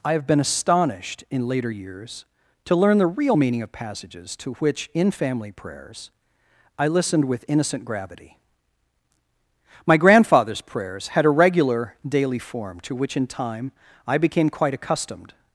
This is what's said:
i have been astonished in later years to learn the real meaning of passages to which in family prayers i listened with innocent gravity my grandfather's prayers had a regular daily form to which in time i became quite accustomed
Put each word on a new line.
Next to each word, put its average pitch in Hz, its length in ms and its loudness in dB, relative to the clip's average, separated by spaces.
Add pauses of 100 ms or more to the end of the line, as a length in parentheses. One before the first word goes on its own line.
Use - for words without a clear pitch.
i 151 100 -2
have 151 120 -2
been 151 140 2
astonished 143 880 0
in 127 180 -4
later 123 220 -4
years 98 560 -12 (400)
to 180 120 2
learn 208 240 6
the 180 80 4
real 233 300 2
meaning 120 280 2
of 104 80 -14
passages 92 640 -14
to 127 160 -10
which - 400 -2
in 180 160 2
family 127 400 -4
prayers 73 640 -18 (680)
i 143 80 0
listened 165 380 2
with 127 240 -2
innocent 147 380 -2
gravity 95 520 -10 (1500)
my 160 100 6
grandfather's 156 640 6
prayers 95 480 -10
had 160 160 0
a 151 60 6
regular 143 680 2 (100)
daily 135 340 -2
form 98 420 -12
to - 140 -10
which 135 200 -4
in 131 100 0
time 120 460 -8 (340)
i 135 120 0
became 156 320 2
quite 143 240 -2
accustomed 104 600 -8 (200)